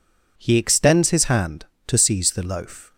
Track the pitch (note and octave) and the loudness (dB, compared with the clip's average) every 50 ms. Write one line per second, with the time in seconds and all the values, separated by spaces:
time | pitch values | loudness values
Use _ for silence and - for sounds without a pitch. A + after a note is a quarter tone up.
0 | _ _ _ _ _ _ _ _ - - A#2 A#2 A2+ - - - - D3 D#3+ F3 | _ _ _ _ _ _ _ _ 0 0 0 0 2 0 -2 2 4 4 4 4
1 | E3 - - D#3+ - - B2+ A2 F#2 D#2+ D2+ D2 - _ _ _ _ - - A#2 | 2 0 0 -2 0 0 0 -2 -2 -4 -8 -14 -18 _ _ _ _ -2 2 2
2 | - - A2 F#2 F2 - - G#2+ F2+ F2+ F#2 F2 - - - - - _ _ | 2 2 0 0 -2 -2 -4 -4 -6 -6 -6 -8 -8 -12 -18 -20 -20 _ _